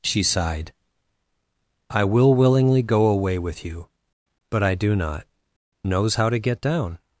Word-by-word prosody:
She 105 - 0
sighed: 80 -5 -1 1.2
'I 105 - 0
will 120 +7 +5
willingly 130 0 +4
go 110 -2 +2
away 95 -3 0
with 85 -3 -8
you, 85 0 -12 0.6
but 110 -3 -2
I 95 -1 +1
do 105 +3 -1
not 80 -5 -5 0.6
knows 100 +3 -1
how 110 -1 +1
to 120 0 -1
get 120 +2 -4
down. 135 - -4
105 Hz, 150 wpm, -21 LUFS, 90-120 Hz, 1.2 s, will